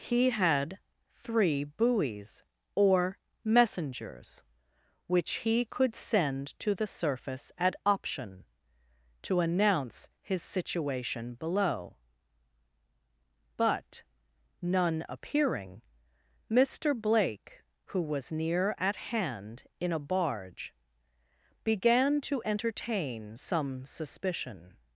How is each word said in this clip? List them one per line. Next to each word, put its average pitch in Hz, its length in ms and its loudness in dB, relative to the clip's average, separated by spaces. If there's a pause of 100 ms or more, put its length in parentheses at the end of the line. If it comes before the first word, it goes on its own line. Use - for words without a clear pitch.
He 247 300 2
had 170 480 2 (340)
three 180 500 2
buoys 147 800 0 (300)
or 185 460 4 (240)
messengers, 151 960 0 (640)
which - 400 0
he 226 180 4
could 240 300 0
send 139 640 0
to - 160 0
the 202 140 -2
surface 135 720 -4
at 180 260 0
option, 101 600 -2 (800)
to 175 180 2
announce 170 680 0 (140)
his 185 200 -2
situation 131 920 -4
below; 156 640 -2 (1600)
but, 202 460 0 (580)
none 175 460 2
appearing, 127 760 -2 (640)
Mister 269 460 2
Blake, 214 680 0 (240)
who 190 140 -2
was 151 300 -2
near 165 480 0
at 196 160 -2 (160)
hand 120 540 -4 (160)
in 175 120 0
a 165 60 0
barge, 143 800 -4 (880)
began 240 560 2
to 277 240 -2
entertain 165 920 -4
some 139 480 -2
suspicion. 123 920 -6 (180)